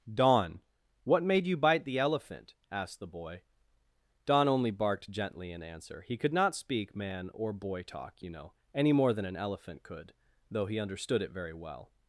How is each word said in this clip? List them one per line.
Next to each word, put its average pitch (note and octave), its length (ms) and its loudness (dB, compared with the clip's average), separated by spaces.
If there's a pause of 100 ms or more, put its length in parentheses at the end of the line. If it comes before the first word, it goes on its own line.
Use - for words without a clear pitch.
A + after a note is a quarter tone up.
(100)
"Don, G#2+ 500 4 (420)
what E3 180 6
made F#3+ 240 2
you F3+ 120 0
bite D#3 280 4
the C3 140 -2
elephant?" C3+ 560 -2 (160)
asked G2 280 -6
the F#2+ 80 -10
boy. E2+ 360 -12 (800)
Don C#3+ 220 6
only B2+ 240 2
barked G2+ 400 -2
gently F#2+ 420 -6
in E2+ 100 -10
answer. E2 400 -12
He B2 140 -4
could D3 160 0
not F3+ 240 2
speak G#2+ 400 -4
man F#2+ 380 -6
or A2 180 -4
boy G2 300 -6
talk, D2 400 -12
you F2+ 80 -12
know, D#2+ 240 -14 (200)
any D3 200 4
more C3+ 180 6
than G#2 140 -2
an F#2 100 -6
elephant F#2 480 -8
could, E2 300 -14 (360)
though G#2+ 180 0
he G#2+ 120 -2
understood G2+ 420 -2
it F2+ 100 -6
very F2 220 -8
well. D#2+ 380 -14 (160)